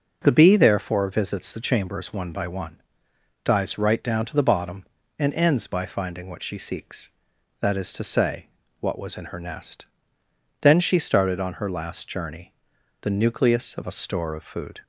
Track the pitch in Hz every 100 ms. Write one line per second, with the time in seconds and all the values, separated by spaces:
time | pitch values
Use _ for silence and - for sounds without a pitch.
0 | _ _ 147 127 170 208 131 104 - 107
1 | 98 107 98 95 - 113 - 110 95 98
2 | - 101 90 85 90 90 82 - _ _
3 | _ _ _ _ - 104 98 - 104 113
4 | 120 110 113 147 131 92 87 95 - _
5 | _ - 143 151 170 131 - 92 92 -
6 | 92 87 92 87 - 101 - 85 _ -
7 | - _ _ _ _ _ 101 98 92 -
8 | 107 - 87 73 - _ _ _ 98 -
9 | 98 - 85 90 87 80 - - - _
10 | _ _ _ _ _ _ 143 165 - 175
11 | - 101 95 92 92 87 101 87 82 -
12 | - 95 80 78 87 _ _ _ _ _
13 | 107 101 113 - 123 117 - - 92 -
14 | - 92 80 78 - 87 76 -